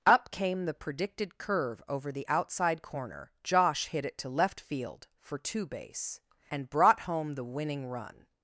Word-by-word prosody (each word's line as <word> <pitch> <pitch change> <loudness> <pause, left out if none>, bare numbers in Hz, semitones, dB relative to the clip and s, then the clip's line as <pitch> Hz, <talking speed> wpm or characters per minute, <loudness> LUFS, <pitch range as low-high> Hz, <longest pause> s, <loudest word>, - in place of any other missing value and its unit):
Up 245 0 +9
came 185 -1 -1
the 155 - -1
predicted 185 +7 -5
curve 135 - -1
over 140 0 -4
the 140 0 -7
outside 170 -2 +2
corner. 135 -5 -9
"Josh" 180 -5 +5
hit 150 -3 -3
it - - -6
to 130 - -5
left 165 +8 +2
field 130 -5 -7
for 145 - -8
two 205 +8 -3
base, - - -7 0.3
and 140 -3 -5
brought 155 +9 +8
home 160 -4 -3
the 130 -3 -6
winning 140 +2 -4
run. 125 -3 -9
150 Hz, 170 wpm, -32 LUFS, 140-180 Hz, 0.3 s, Up